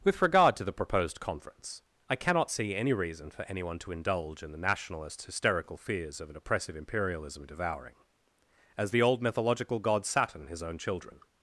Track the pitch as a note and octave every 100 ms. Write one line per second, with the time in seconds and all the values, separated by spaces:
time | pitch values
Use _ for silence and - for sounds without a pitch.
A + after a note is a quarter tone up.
0 | G3 F#3+ F3+ F#3+ E3 - F#2+ - G2 G2+
1 | E2+ - - D#2 - - - - _ _
2 | _ C3 F3 E3+ D3+ - G#2+ G2 C3 A2+
3 | E2+ D#2+ D2+ - - G2 F2 E2+ - E2
4 | E2 F#2 D#2 D#2 D#2+ D#2 F#2 G2+ - E2
5 | D2+ - - - A#2+ F2+ - E2 - G2
6 | D#2 D2+ D#2 D#2 - G#2 - D#2+ D2+ A2
7 | G2 E2 D2+ D2 C#2+ D#2 F2 D2+ B1+ _
8 | _ _ _ _ _ _ _ - G#2 A#2+
9 | A#2+ B2+ A#2+ A#2 A2+ A#2+ A#2+ A#2 G#2+ G#2
10 | G2+ - A#2+ D#2+ C#2+ E2 E2 E2 - F#2
11 | - - _ _